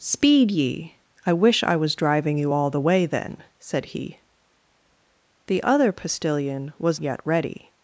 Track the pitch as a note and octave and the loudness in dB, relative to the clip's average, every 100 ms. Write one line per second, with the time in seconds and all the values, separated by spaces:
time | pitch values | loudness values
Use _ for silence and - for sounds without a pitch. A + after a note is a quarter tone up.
0 | - - C#4+ D4 A3+ F#3 C3 - D#3+ _ | -6 2 4 6 4 2 -2 -4 -12 _
1 | _ _ - E3+ A3 A#3 - E3+ D#3 - | _ _ 0 4 4 2 0 0 0 0
2 | D3+ D3+ D3+ D3 C#3+ C#3+ C#3+ C#3+ D3 F#3 | 2 2 0 -2 0 0 0 0 2 2
3 | E3+ C#3 - - - _ - C#3+ - - | 2 -2 -6 -12 -18 _ -6 -6 -6 -12
4 | C3+ - _ _ _ _ _ _ _ _ | -12 -14 _ _ _ _ _ _ _ _
5 | _ _ _ _ - F#3+ - C#4+ B3 - | _ _ _ _ -4 -2 2 2 2 0
6 | E3 - D#3+ D3 C#3 C3+ C#3 - E3 E3 | -8 -4 -2 -2 -4 -6 -10 -4 -2 -2
7 | D3+ - D#3 E3 C#3+ - - _ | -4 -6 -2 -2 -2 -10 -20 _